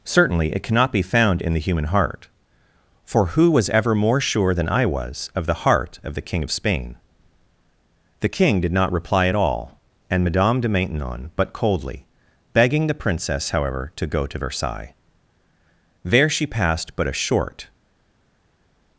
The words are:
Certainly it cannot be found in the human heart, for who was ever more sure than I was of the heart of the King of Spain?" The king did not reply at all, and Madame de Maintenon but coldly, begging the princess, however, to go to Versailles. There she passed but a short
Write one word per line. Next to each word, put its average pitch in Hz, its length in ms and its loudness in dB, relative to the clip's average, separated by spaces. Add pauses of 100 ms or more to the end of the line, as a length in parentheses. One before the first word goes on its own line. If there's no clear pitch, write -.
Certainly 85 500 2
it 98 100 -4
cannot 120 280 2
be 98 120 2
found 107 380 2
in 82 120 0
the 82 60 2
human 80 260 0
heart, 87 420 0 (760)
for 104 240 2
who 165 240 4
was 120 180 2
ever 110 260 2
more 107 240 2
sure 98 340 0
than 85 160 0
I 120 160 0
was 65 500 -6
of 87 100 -4
the 80 160 -2
heart 101 420 0
of 71 120 -8
the 87 60 -6
King 85 220 -4
of 71 80 -6
Spain?" 64 460 -4 (1200)
The 104 80 0
king 120 320 2
did 85 100 0
not 92 200 2
reply 90 380 0
at 92 80 0
all, 67 420 -2 (320)
and 90 160 2
Madame 92 360 2
de 117 100 -2
Maintenon 76 680 -4
but - 180 -2
coldly, 69 540 -2 (460)
begging 131 340 4
the 151 80 -2
princess, 82 560 -4
however, 67 440 -2
to - 120 -6
go 71 180 -2
to - 140 -8
Versailles. 62 560 -6 (1120)
There 127 240 4
she 147 180 -2
passed 85 480 -2
but 78 140 -2
a 67 40 -6
short - 540 -2 (1300)